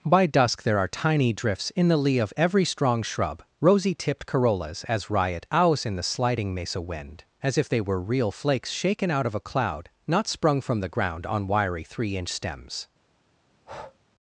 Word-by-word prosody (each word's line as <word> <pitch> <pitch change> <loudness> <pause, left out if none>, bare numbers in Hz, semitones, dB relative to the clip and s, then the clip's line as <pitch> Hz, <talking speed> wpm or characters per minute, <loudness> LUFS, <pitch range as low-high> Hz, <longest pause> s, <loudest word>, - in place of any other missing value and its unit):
By 180 +4 +7
dusk 135 -8 +3
there 105 -4 +2
are 95 - +1
tiny 145 - +2
drifts 100 -2 -2
in 175 -1 +3
the 165 -2 +5
lee 140 -2 +2
of 110 -5 -1
every 180 +4 +4
strong 125 -7 +1
shrub, - - -3 0.2
rosy 190 +2 +5
tipped 145 -3 -4
corollas 105 - 0
as 110 -4 -2
riot 90 -4 -1
owls 160 -4 +4
in 100 -6 -4
the 85 - -6
sliding 115 -6 -1
mesa 90 +1 -5
wind 80 -5 -11 0.2
as 135 -2 0
if 155 - +2
they 120 -5 +1
were 95 -2 -2
real 115 +2 0
flakes 135 +3 -2
shaken 190 0 0
out 135 -4 +1
of 110 - -4
a 105 - -3
cloud, - - -3 0.2
not 195 +8 +1
sprung 145 -4 +2
from 120 -4 -2
the 95 - -4
ground 85 -3 -3
on 105 -2 -2
wiry 95 -5 0
three 105 -6 -5
inch 90 -1 -6
stems. - - -6
120 Hz, 190 wpm, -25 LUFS, 95-150 Hz, 0.2 s, By